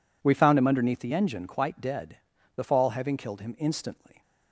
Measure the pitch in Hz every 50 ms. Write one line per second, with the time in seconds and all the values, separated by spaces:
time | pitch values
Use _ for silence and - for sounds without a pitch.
0 | _ _ _ _ _ 143 139 - 156 147 147 139 127 135 135 131 120 123 123 -
1 | - 120 139 180 208 175 117 92 90 92 - - 135 156 180 - 113 131 139 120
2 | 80 80 - _ _ _ _ _ _ _ _ - 123 - 147 127 131 131 110 131
3 | 131 143 139 131 - 120 104 101 104 113 117 - 151 151 156 - - 117 - _
4 | _ _ _ _ _ _ _ _ _ _